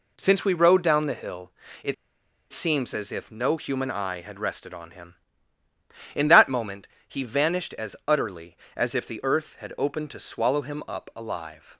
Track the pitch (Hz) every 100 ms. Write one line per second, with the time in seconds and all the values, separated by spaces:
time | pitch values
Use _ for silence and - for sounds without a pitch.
0 | _ - - 196 202 165 170 185 175 151
1 | 151 - 104 90 90 _ - - - 135
2 | _ _ _ _ _ - 165 147 123 110
3 | 101 107 - 110 127 156 - 131 131 98
4 | 98 90 87 98 101 - 90 87 82 90
5 | 87 - _ _ _ _ _ _ _ -
6 | - - 147 175 208 131 107 101 - _
7 | _ 139 123 135 156 180 - 113 107 -
8 | - 147 113 87 85 _ - - 123 123
9 | - 113 135 151 - - 101 - 143 156
10 | 151 98 - - 117 143 131 147 - 98
11 | - - 113 90 80 80 -